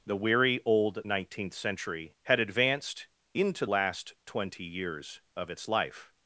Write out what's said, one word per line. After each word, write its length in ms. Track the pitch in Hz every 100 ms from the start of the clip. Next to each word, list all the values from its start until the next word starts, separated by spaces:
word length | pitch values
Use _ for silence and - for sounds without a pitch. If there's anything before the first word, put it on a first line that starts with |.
The 100 | -
weary 460 | 101 107 117 127 123
old 380 | 117 110 107 104
nineteenth 500 | 104 101 92 - 95
century 600 | - 107 98 - 82 80 _
had 160 | - 123
advanced 720 | 107 101 131 143 - - - _ _
into 320 | - 196 180 113
last 480 | 101 98 85 - -
twenty 400 | - 117 95 -
years 560 | 87 87 90 76 71 - _
of 140 | - 87
its 200 | 85 -
life. 440 | 110 71 - - _